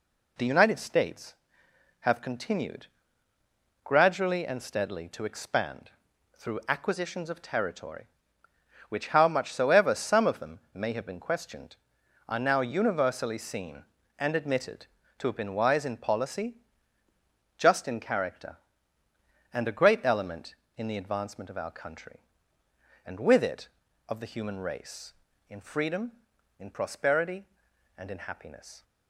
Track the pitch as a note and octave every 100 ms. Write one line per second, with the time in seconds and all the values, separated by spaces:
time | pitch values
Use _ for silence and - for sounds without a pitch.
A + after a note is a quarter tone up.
0 | _ _ _ - A#2+ D3 A3 F3 - E3+
1 | F2+ - - _ _ _ _ _ _ _
2 | B2 A#2 - B2 - G3+ G#2 - - _
3 | _ _ _ _ _ _ _ _ - C#3+
4 | F#3 F3+ F#3 F3+ E3+ B2+ - G#2 G2 F2+
5 | E2+ - G#2+ - - B2 D#2+ C2+ - _
6 | _ _ _ _ B2+ G#2+ - C#3+ - F3+
7 | E3+ F#3 D#3+ E3+ - B2 F#2+ - - E2
8 | - _ _ _ _ _ _ - - G#2
9 | - D#3 E3 D3+ - - B2+ F#3 E3+ G#2+
10 | - G#3+ G#3 - D#2 E2 _ F#2+ A2 A2+
11 | F#2+ F2+ - E3 - C#2+ - - _ _
12 | _ _ - A#2 C3 C#3 B2+ D#3 A3+ E3+
13 | B2+ A#2+ A#2+ A2+ - G#2+ F2 C#2+ - _
14 | _ _ C#3+ D#3 C#3+ C3 - - - _
15 | _ _ C3 G#2+ G2+ G2 A#2 D3 C#3 A#2
16 | - G#2+ C3+ - A3+ A#3 _ _ _ _
17 | _ _ _ _ _ _ D#3+ - - A2+
18 | - A2 F2+ - - - _ _ _ _
19 | _ _ _ _ _ A#2+ A#2 G#2 F#3 A3+
20 | C3 G#2+ F#2 E2 - - _ - A2 G#2
21 | G2 G2+ G2+ - F#2+ F#2+ E2 - E2 D#2+
22 | - - _ _ _ _ _ _ _ _
23 | - F#2 D3 A#3+ G#2 - - _ _ _
24 | - A2 A2+ A#2+ G#2+ F#2+ F#2 C#2 - -
25 | - _ _ _ _ G#2 - D3 D#3 F3+
26 | A#3+ - _ _ _ _ G2 - G2 -
27 | C#3+ D3+ E3+ F#3 G3 _ _ _ _ -
28 | F#2+ F#2 - F2 E2 D2 - - _ _